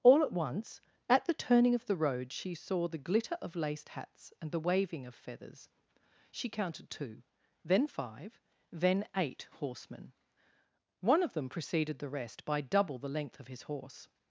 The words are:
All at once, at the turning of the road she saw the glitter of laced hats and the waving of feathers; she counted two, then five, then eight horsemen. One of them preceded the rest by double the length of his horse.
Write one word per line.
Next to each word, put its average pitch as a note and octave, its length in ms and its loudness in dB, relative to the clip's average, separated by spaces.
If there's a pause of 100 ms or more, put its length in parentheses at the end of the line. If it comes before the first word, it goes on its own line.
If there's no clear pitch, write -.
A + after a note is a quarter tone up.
All C#4 200 10
at - 100 0
once, E3 480 -4 (260)
at - 180 4
the E4 80 0
turning A#3+ 420 4
of A#3 100 -4
the G3+ 100 0
road C3 380 0
she F3+ 220 -6
saw E3+ 320 -2
the D#3+ 100 -4
glitter G3 420 -2
of E3+ 160 -8
laced D3+ 340 -4
hats - 520 -12
and D#3 100 -6
the E3 80 -2
waving F3 460 0
of B2 80 -12
feathers; - 560 -14 (600)
she - 180 -6
counted E3+ 400 -4
two, A2+ 320 -8 (420)
then G3 220 4
five, B2+ 560 -8 (300)
then F3+ 440 2
eight E3+ 320 -2 (120)
horsemen. B2+ 540 -8 (880)
One C#4 200 4
of D#4 120 -2
them C3 160 -4
preceded D3+ 500 -2
the C#3+ 100 -6
rest B2+ 360 -8
by D3 160 0
double E3 360 0
the C3+ 120 -6
length D3 300 -4
of A#2+ 60 -14
his B2+ 180 -12
horse. C3 440 -10 (240)